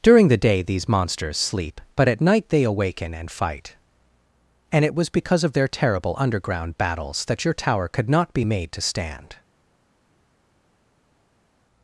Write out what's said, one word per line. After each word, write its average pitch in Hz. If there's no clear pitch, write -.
During 220
the 120
day 98
these 92
monsters 90
sleep, 87
but 135
at 117
night 190
they 147
awaken 98
and 80
fight; -
and 151
it 143
was 165
because 170
of 156
their 135
terrible 95
underground 95
battles 80
that -
your 165
tower 101
could 113
not 165
be 127
made 104
to -
stand. 76